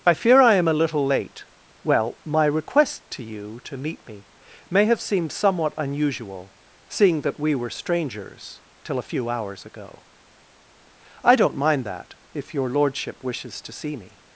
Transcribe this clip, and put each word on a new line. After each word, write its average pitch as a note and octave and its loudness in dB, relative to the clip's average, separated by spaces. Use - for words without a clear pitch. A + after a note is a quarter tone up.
'I E3+ 6
fear B3+ 6
I A#3 8
am F3 4
a D#3+ 4
little D#3 2
late. B2+ -2
Well, B2 2
my D#3 2
request D#3 0
to - -10
you G#2+ -10
to C3+ -10
meet D3 -8
me G#2 -16
may G3 4
have A3 2
seemed E3+ -2
somewhat F3+ 0
unusual, C3+ -4
seeing E3+ 4
that C#3 -2
we D3+ 2
were A#2+ -2
strangers - -6
till C#3+ -4
a A#2+ -4
few B2 -4
hours G#2 -6
ago.' - -16
'I A#3+ 6
don't F3+ 2
mind C#3+ 0
that, F#2 -10
if D3 -8
your C3 -2
lordship C#3 -2
wishes B2+ -8
to - -16
see D3+ -8
me.' F#2+ -16